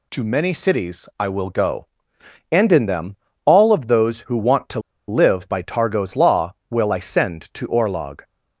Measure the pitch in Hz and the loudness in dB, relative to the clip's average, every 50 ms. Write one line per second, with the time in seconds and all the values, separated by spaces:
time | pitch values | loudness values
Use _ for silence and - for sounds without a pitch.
0 | _ _ - - 117 107 117 143 170 185 175 - - 190 175 123 92 87 90 - | _ _ -8 -6 -4 -2 -2 -2 -2 -2 -4 -2 -2 0 0 0 -2 -6 -10 -12
1 | - - _ - 104 101 95 98 92 95 - 110 98 87 65 52 - _ _ _ | -16 -20 _ -6 -6 -4 -4 -4 -6 -4 -2 0 0 0 -2 -6 -10 _ _ _
2 | _ _ _ _ - - - _ _ _ 160 180 226 202 185 143 117 95 92 82 | _ _ _ _ -20 -20 -20 _ _ _ 2 2 4 4 4 4 4 2 -2 -4
3 | 80 95 98 _ _ _ _ _ _ 143 165 196 214 226 220 170 123 110 120 113 | -6 -8 -12 _ _ _ _ _ _ 4 6 6 6 6 2 0 2 2 2 2
4 | 110 113 117 - - - 123 117 104 120 135 135 - _ - 127 - _ _ _ | 2 2 -2 -6 -6 -4 -4 -2 2 2 0 0 0 _ -8 -8 -8 _ _ _
5 | _ - 104 135 170 123 98 92 90 _ 104 95 87 - - 120 113 113 101 107 | _ -6 0 2 4 4 2 0 -2 _ -6 -6 -6 -6 -2 -2 -2 0 0 -2
6 | 98 92 - 127 165 165 107 87 82 90 - _ _ _ 120 117 107 104 95 92 | -4 -4 0 2 2 2 2 2 -2 -4 -8 _ _ _ -2 -2 0 0 -2 -4
7 | - - - 170 139 95 82 82 - - _ - 131 - - 120 113 104 92 82 | -6 -4 -2 -2 -2 -2 -6 -12 -16 -18 _ -12 -8 -2 -2 0 0 0 -4 -6
8 | 76 69 73 - _ _ _ _ _ _ _ _ | -8 -10 -12 -18 _ _ _ _ _ _ _ _